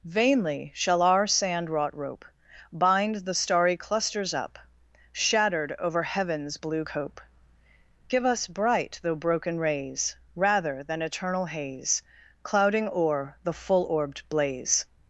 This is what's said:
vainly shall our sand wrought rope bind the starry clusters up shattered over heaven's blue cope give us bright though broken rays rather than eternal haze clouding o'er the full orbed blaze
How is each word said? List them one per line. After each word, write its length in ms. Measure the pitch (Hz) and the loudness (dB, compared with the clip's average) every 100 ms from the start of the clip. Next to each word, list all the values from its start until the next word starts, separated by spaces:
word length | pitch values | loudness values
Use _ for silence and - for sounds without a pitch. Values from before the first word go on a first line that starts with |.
vainly 680 | 170 190 247 277 170 139 143 | -2 2 4 4 2 -4 -8
shall 300 | - - 175 | -4 2 4
our 240 | 175 190 208 | 6 6 4
sand 420 | - 190 175 170 | 0 0 -2 -2
wrought 260 | 156 147 | -2 -2
rope 300 | 147 139 - - _ _ - - | -4 -8 -10 -18 _ _ -20 -16
bind 440 | 165 180 190 214 214 | 2 4 4 2 -4
the 180 | 185 | -4
starry 420 | 180 - 175 175 175 | -4 2 4 4 2
clusters 560 | - 220 - 208 190 | -2 -2 -2 -4 -4
up 240 | 147 110 - - _ _ _ - | -4 -6 -12 -20 _ _ _ -16
shattered 640 | - - 220 214 170 143 - | -4 0 2 2 0 -4 -4
over 240 | 175 165 | -2 -2
heaven's 560 | 160 196 185 156 147 | -2 -2 -2 -2 -4
blue 300 | - 160 160 | -8 -4 -4
cope 360 | 156 151 139 - - _ _ _ _ _ _ _ - | -4 -6 -8 -12 -20 _ _ _ _ _ _ _ -2
give 160 | 254 | 0
us 240 | 247 233 - | 2 0 -4
bright 520 | 180 220 220 - - | 0 2 2 -2 -6
though 140 | 170 | -4
broken 420 | 156 170 165 175 170 | -2 0 0 -2 -2
rays 580 | 160 147 135 131 - - - | 0 -2 -4 -6 -6 -8 -16
rather 480 | 175 196 208 165 135 | 0 2 2 0 -6
than 180 | 147 160 | -6 -4
eternal 460 | 160 - 185 185 175 | -4 -4 -4 -2 -4
haze 560 | 156 143 131 - - _ - - _ | -6 -8 -8 -2 -2 _ -20 -20 _
clouding 440 | - 208 202 214 220 | -2 2 4 2 0
o'er 440 | 175 160 147 139 - | 0 2 0 -4 -6
the 100 | 175 | -6
full 320 | 160 - 185 | -6 2 2
orbed 400 | 175 156 143 135 - | 4 0 -2 -6 -4
blaze 560 | 151 143 127 - - - _ | 0 0 -2 0 -2 -2 _